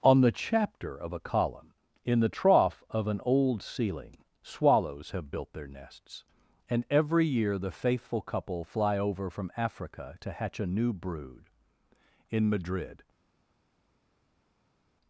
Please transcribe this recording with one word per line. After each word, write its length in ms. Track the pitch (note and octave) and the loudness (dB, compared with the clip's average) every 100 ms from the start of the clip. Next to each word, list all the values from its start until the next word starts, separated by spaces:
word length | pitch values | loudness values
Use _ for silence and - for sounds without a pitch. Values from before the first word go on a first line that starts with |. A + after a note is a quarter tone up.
On 180 | C3+ C3 | 8 8
the 100 | B2 | 6
chapter 640 | - - A3 G#3 _ D#2 C#2 | 2 -2 0 0 _ -10 -8
of 160 | E2+ | -6
a 60 | E2+ | -8
column, 560 | - A2 E2 - - _ _ _ | 0 0 0 -2 -20 _ _ _
in 180 | - A#2+ | 0 2
the 120 | A2 | 2
trough 500 | - F#3+ E3 F#2 - _ | 2 6 6 6 -2 _
of 180 | A2 G#2 | -4 -2
an 140 | G#2 | -2
old 380 | B2 C#3 C3+ A2+ | 2 2 2 -2
ceiling, 540 | - - A2 D#2 A#1 - _ _ | -6 -4 -2 -2 -10 -20 _ _
swallows 720 | - - D3 A#2+ E2 C#2+ D2+ | -20 0 4 4 2 -8 -8
have 200 | F#2+ D2 | -8 -6
built 220 | D#2+ C#2+ | -8 -8
their 160 | D#2+ C#2+ | -10 -12
nests, 560 | C#2 C2 - _ - _ _ _ _ _ | -14 -16 -20 _ -20 _ _ _ _ _
and 160 | A#2+ - | -2 2
every 340 | D3 D3+ E3 | 0 2 0
year 320 | E3 B2 G#2+ G2 | 2 2 2 0
the 140 | F#2 | -4
faithful 500 | - B2+ B2 - A2+ | -2 -2 -2 -4 -6
couple 420 | - G#2 - F2 | -4 -6 -4 -8
fly 360 | E2+ A2 G#2 G2+ | -6 -2 0 0
over 320 | G#2 F#2+ F#2+ | -2 -2 -6
from 240 | - F#2 - | -6 -8 -4
Africa 600 | A#2 - F#2 - C2+ E2 | -6 -6 -12 -10 -14 -10
to 140 | - | -12
hatch 260 | - G#2 - | -6 -8 -4
a 80 | F#2+ | -4
new 260 | G2 A#2+ | 0 -2
brood. 560 | G2 F#2 E2 C2+ A#1+ _ _ _ _ _ _ _ _ _ | -2 -6 -8 -10 -16 _ _ _ _ _ _ _ _ _
In 200 | A2 G#2+ | 0 0
Madrid 560 | G#2 F2 F#2 C#2+ - _ _ _ _ _ _ _ _ _ _ _ _ _ _ _ _ _ _ _ _ | 0 -2 -4 -6 -12 _ _ _ _ _ _ _ _ _ _ _ _ _ _ _ _ _ _ _ _